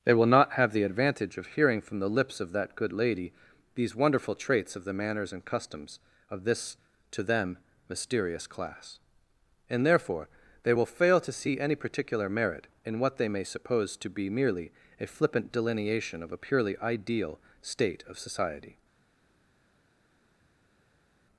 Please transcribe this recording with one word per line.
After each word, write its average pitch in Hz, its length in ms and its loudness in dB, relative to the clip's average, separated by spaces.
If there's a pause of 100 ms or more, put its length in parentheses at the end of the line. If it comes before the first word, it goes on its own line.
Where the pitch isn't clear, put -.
They 120 100 6
will 117 120 8
not 131 280 8
have 120 200 2
the 107 100 2
advantage 101 540 0
of 90 100 -10
hearing 127 340 2
from - 180 -8
the 98 100 0
lips 123 300 0
of 87 140 -6
that 98 220 -4
good 107 180 -4
lady 98 400 -2 (420)
these 117 200 -2
wonderful 131 400 2
traits - 400 -2
of 92 80 -10
the 95 100 -4
manners 104 380 -4
and 92 140 -12
customs - 540 -8 (300)
of 95 140 -10
this, - 340 -2 (340)
to 107 120 -6
them, 95 340 0 (300)
mysterious 90 600 -4
class. - 520 -12 (680)
And 123 160 0
therefore 101 440 2 (340)
they 120 100 4
will 117 140 4
fail 175 360 4
to 139 100 -6
see 139 260 -2
any 143 180 0
particular 117 520 -2
merit 101 400 0 (160)
in 113 160 -4
what 131 160 0
they 110 140 0
may 98 140 -2
suppose - 520 -2
to - 140 -8
be 95 200 -2
merely 104 420 0 (280)
a 104 60 -4
flippant - 460 0
delineation 110 680 -2
of 82 100 -10
a 90 60 -8
purely 107 400 2
ideal 107 600 -2 (220)
state - 440 -2
of - 120 -14
society. - 640 -6 (2500)